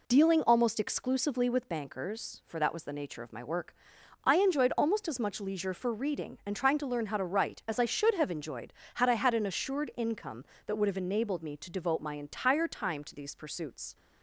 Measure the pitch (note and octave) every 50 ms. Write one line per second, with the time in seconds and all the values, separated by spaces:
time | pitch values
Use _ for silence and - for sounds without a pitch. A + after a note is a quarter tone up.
0 | _ _ A#3+ C#4 D#4 D#4+ E4 D#4+ - - A#3+ A#3 A#3 A3 - - G3+ - - -
1 | - B3+ C4 B3+ - D4 A#3 B3+ B3 B3 A#3 B3+ - _ E3+ D#3 C#3 - - B2+
2 | C3+ F3+ G#3+ A3+ - - - - _ _ - D#3+ D3+ - - E3+ - - C#3+ D3
3 | C#3+ C3+ - - A#2 A2+ - A2 B2 A#2 D#3+ F3 D#3+ - _ _ _ - - -
4 | - - - _ _ A3+ D4 F4+ G4+ G4 D#4 D4 B3+ B3 - - D4 D#4 G4 G#4+
5 | - - C4 - A#3 G#3 - - G3+ F#3+ G3 F3 F3+ F#3+ F3+ - - B3 A3+ G3+
6 | C4 D4+ D4 G3+ D#3+ D#3 E3+ - _ G3+ G#3 - - C4+ D4 C#4+ D4 B3+ B3 A#3+
7 | A3+ F#3+ A3 G3+ F#3+ E3+ F3+ G3+ E3 A2+ G2+ - _ - G#3+ - A#3+ A3+ - -
8 | G#4 A4+ G#4+ E4+ D#4 F#3 F3 D3+ C#3+ D#3+ C3+ A#2 - - _ - - - - -
9 | B3 B3 A#3+ G#3 A3+ B3 A#3 A3+ G#3+ G3 F3+ - - - C4+ C#4+ D4+ - - -
10 | A3+ A3+ A3 - - C#3+ A2 A#2 D3 _ - - _ - - A3 G#3 G3+ F3+ F#3+
11 | F#3 F3+ G3 G#3+ A3+ G3+ G3 D#3+ E3 D#3 D3 - - - E3 F#3 D#3 F3 D#3+ -
12 | D#3 D3+ D3 D3 D3 C#3+ - - - F#3+ C#4 D#4 E4 D#4+ - - A3+ F#3+ D#3+ C#3+
13 | D3 - - D3 C#3+ C#3 - _ - D3+ - - E3 C3+ - - - - - _
14 | _ _ _ _